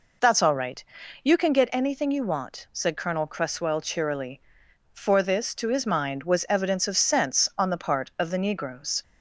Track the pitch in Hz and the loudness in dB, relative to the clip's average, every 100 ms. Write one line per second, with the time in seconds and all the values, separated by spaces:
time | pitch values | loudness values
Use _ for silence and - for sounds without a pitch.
0 | _ _ 247 214 165 139 127 131 - - | _ _ 4 6 4 2 -4 -8 -18 -20
1 | - - 269 330 330 269 247 254 269 269 | -18 -4 2 4 4 4 4 2 -2 0
2 | 285 285 220 151 127 - - - 175 156 | -2 0 0 -2 -4 -12 -14 -4 -2 -2
3 | 175 160 151 - 160 - 165 156 - - | -4 -2 -4 -2 -4 -2 -2 -2 -2 -2
4 | 151 143 127 135 _ _ _ _ _ - | -2 -2 -6 -12 _ _ _ _ _ -6
5 | - 196 185 190 240 - 226 269 233 165 | 2 2 4 0 -2 -4 -2 0 0 0
6 | 139 139 165 180 - 202 190 190 - 190 | 0 -4 0 0 2 0 2 -2 -2 0
7 | - 285 139 - - - 185 175 - 139 | 2 2 2 0 -2 0 -2 -2 -2 -2
8 | 131 - 165 185 196 202 135 127 - - | -2 -4 -2 0 -2 -2 -6 -8 -6 -6
9 | - _ | -8 _